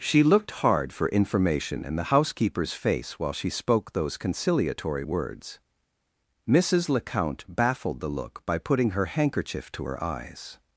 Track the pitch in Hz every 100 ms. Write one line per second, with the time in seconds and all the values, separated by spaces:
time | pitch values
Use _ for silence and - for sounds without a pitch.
0 | - 147 151 208 208 - 131 85 69 -
1 | 80 101 101 104 92 73 - 64 69 78
2 | 85 139 156 - 104 - 80 - 117 71
3 | - - 76 73 95 - - 113 - 92
4 | 76 - 98 87 - 170 80 64 82 69
5 | 69 85 60 53 - - _ _ _ _
6 | _ _ _ _ - 147 185 175 170 127
7 | - 113 78 67 - 87 120 131 87 65
8 | 76 69 58 - - 82 - 131 120 92
9 | 92 - 147 - 80 76 - - 67 67
10 | 82 67 - - - - _